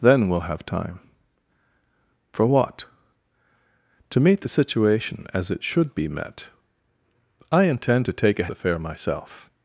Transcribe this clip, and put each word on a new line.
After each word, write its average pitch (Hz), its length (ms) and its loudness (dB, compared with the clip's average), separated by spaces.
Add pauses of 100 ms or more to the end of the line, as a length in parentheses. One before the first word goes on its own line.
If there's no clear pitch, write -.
Then 117 280 6
we'll 85 220 -2
have 78 140 -8
time." 87 340 -6 (1300)
"For 110 140 0
what?" 135 380 0 (1200)
"To - 100 2
meet 185 200 4
the - 100 -8
situation - 800 0
as 92 200 -2
it - 120 -4
should 165 300 0
be 78 140 -4
met. - 420 -10 (1000)
I 175 120 4
intend 127 420 0
to 92 80 -2
take 104 260 2
a 87 120 -4
affair 85 320 -2
myself." - 720 -8 (140)